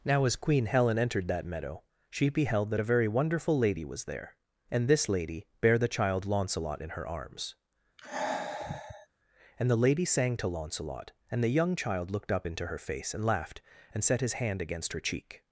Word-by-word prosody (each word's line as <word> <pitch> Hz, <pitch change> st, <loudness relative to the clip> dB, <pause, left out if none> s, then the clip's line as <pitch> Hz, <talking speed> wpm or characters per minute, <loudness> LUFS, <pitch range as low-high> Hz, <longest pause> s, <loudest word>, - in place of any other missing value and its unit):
Now 140 Hz, -1 st, +4 dB
as 120 Hz, -3 st, +4 dB
Queen 140 Hz, -3 st, +2 dB
Helen 115 Hz, 0 st, +4 dB
entered 115 Hz, -6 st, +1 dB
that 90 Hz, -3 st, -2 dB
meadow 80 Hz, -2 st, -7 dB, 0.3 s
she 140 Hz, -, +2 dB
beheld 125 Hz, -8 st, +1 dB
that 110 Hz, 0 st, +1 dB
a 110 Hz, +2 st, -2 dB
very 120 Hz, -2 st, +5 dB
wonderful 155 Hz, +7 st, +2 dB
lady 100 Hz, -, +2 dB
was 70 Hz, -1 st, -7 dB
there, -, -, -9 dB, 0.4 s
and 120 Hz, 0 st, +1 dB
this 150 Hz, -4 st, +6 dB
lady 85 Hz, -5 st, -2 dB, 0.2 s
bare 115 Hz, +1 st, +7 dB
the 120 Hz, 0 st, +2 dB
child 95 Hz, -2 st, 0 dB
Launcelot 95 Hz, -7 st, -1 dB
in -, -, -9 dB
her -, -, -7 dB
arms. -, -, -7 dB, 2.1 s
And 125 Hz, +1 st, +2 dB
the 120 Hz, -, +6 dB
lady 135 Hz, +9 st, +4 dB
sang 125 Hz, -7 st, +3 dB
to 100 Hz, -, -1 dB
Launcelot, 80 Hz, -3 st, -6 dB, 0.2 s
and 120 Hz, -1 st, 0 dB
the -, -, +4 dB
young 165 Hz, +8 st, +3 dB
child 90 Hz, -, -3 dB
looked 105 Hz, 0 st, -3 dB
up 90 Hz, -2 st, -1 dB
into 85 Hz, -1 st, -5 dB
her -, -, -5 dB
face -, -, -5 dB
and 110 Hz, -, -4 dB
laughed 105 Hz, -8 st, -1 dB, 0.3 s
and 110 Hz, -, -4 dB
set 130 Hz, +3 st, +4 dB
his 125 Hz, -4 st, +1 dB
hand 105 Hz, -7 st, -2 dB
against 85 Hz, -2 st, -4 dB
her -, -, -5 dB
cheek. -, -, -5 dB
115 Hz, 195 wpm, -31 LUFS, 95-125 Hz, 2.1 s, bare